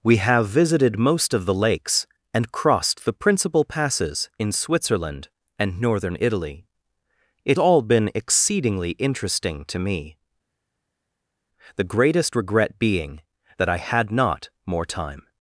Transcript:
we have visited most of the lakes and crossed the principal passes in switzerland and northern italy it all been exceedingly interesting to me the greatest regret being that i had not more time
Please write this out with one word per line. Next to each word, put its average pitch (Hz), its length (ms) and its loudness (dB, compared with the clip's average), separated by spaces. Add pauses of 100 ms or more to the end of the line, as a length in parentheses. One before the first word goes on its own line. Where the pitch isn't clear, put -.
we 117 140 6
have 117 300 2
visited 135 500 2
most 143 340 0
of 98 140 -2
the 95 80 0
lakes 98 540 -2 (260)
and 117 180 -2
crossed - 540 0
the 113 80 -2
principal 185 500 0
passes 131 760 -4
in 107 120 -2
switzerland 85 800 -2 (300)
and 92 200 -2
northern 98 400 -2
italy 90 460 -4 (800)
it 143 140 2
all 170 260 4
been 107 320 2
exceedingly 107 760 0
interesting 95 760 -4
to - 120 -8
me 87 400 -4 (1600)
the 101 80 -4
greatest 131 540 2
regret 104 420 0
being 80 420 -2 (360)
that 90 120 2
i 87 80 0
had 113 340 0
not 113 400 -2 (160)
more 85 180 -2
time 71 380 -10 (240)